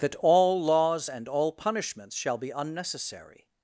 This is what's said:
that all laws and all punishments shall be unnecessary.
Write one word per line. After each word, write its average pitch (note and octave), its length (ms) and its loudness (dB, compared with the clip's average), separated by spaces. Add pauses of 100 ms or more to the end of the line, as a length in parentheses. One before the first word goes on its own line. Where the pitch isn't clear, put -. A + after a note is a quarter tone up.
that C#3+ 180 -2
all F#3 420 6
laws D#3+ 500 2
and A#2+ 180 -10
all D3 240 0
punishments F3+ 640 -6
shall B2 220 -2
be B2+ 140 -8
unnecessary. D3 960 -8 (140)